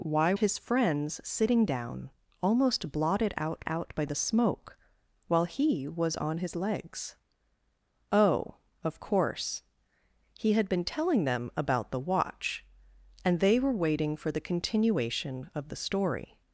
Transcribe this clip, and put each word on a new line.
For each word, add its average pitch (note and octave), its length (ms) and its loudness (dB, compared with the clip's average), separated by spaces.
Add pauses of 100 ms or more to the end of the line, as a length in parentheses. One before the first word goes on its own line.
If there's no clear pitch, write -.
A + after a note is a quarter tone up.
Why D#3 300 2
his G3+ 260 0
friends D#3 640 0
sitting A3+ 420 2
down, B2+ 460 -6 (280)
almost A#3 520 2
blotted F3+ 440 0
out D#3 300 -4
out E3 280 -4
by D3+ 120 -2
the C#3+ 100 -4
smoke, - 600 0 (520)
while E3+ 160 4
he F3 440 0
was E3 280 -2
on D#3 220 -2
his F3 180 -4
legs? - 580 -6 (960)
Oh! G3+ 460 2 (260)
of - 160 -4
course! - 640 -2 (760)
He G#3+ 180 2
had G#3 140 2
been F3+ 160 0
telling D4+ 420 0
them B2 300 -2
about C3+ 360 0
the B2+ 80 -2
watch, - 680 -4 (580)
and F3+ 140 4
they G3+ 220 4
were C4 160 0
waiting D#3 400 0
for D#3 160 -4
the D3+ 80 -4
continuation D#3 1120 0
of D3 140 -6
the D3+ 80 -10
story. F3+ 640 -4 (140)